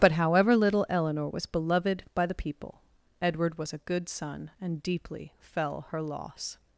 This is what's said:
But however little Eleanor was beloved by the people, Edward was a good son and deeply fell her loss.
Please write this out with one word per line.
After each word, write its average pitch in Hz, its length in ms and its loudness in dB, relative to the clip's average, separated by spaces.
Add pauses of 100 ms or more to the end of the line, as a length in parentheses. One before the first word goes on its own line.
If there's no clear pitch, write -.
But 185 120 8
however 175 440 6
little 208 320 4
Eleanor 151 400 0
was - 160 -6
beloved 180 600 0 (100)
by 180 100 2
the 175 80 -6
people, - 480 -8 (400)
Edward 165 380 0
was 156 120 -6
a 151 140 -12
good 180 240 -2
son 151 400 -8 (120)
and 170 200 -4
deeply 165 600 -6
fell 143 500 -6
her 160 100 -6
loss. - 560 -10 (200)